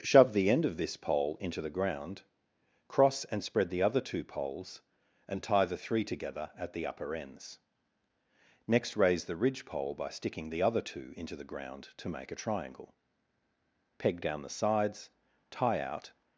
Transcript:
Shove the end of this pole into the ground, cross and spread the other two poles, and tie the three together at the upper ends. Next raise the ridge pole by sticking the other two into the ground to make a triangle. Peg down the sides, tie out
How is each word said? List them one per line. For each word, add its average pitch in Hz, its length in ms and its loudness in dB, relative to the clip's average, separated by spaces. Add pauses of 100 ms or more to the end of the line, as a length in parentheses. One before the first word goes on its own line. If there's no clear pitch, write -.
Shove 127 300 10
the 98 160 4
end 151 160 4
of 95 120 -2
this 82 200 -4
pole 73 420 0
into 90 220 -6
the 78 80 -6
ground, 82 540 -4 (640)
cross 135 380 4
and 104 180 -4
spread 95 260 0
the 90 140 2
other 117 180 4
two - 220 -4
poles, 73 580 -8 (460)
and 95 160 -6
tie 98 220 4
the 87 120 -4
three 113 260 0
together 76 540 -6
at 87 160 -8
the 82 140 -4
upper 73 260 -6
ends. 71 460 -12 (1080)
Next 117 300 2
raise 90 280 6
the 87 100 -4
ridge 131 280 0
pole 71 300 -6
by 73 160 -6
sticking - 400 -8
the 80 140 -2
other 113 180 2
two 67 340 -12
into 85 200 -10
the 71 80 -12
ground 69 540 -12
to - 100 -10
make 67 240 -8
a - 60 -8
triangle. 80 580 -8 (1000)
Peg 87 240 0
down 76 200 -4
the 69 80 -12
sides, 107 600 0 (400)
tie 110 300 0
out 67 300 -8 (260)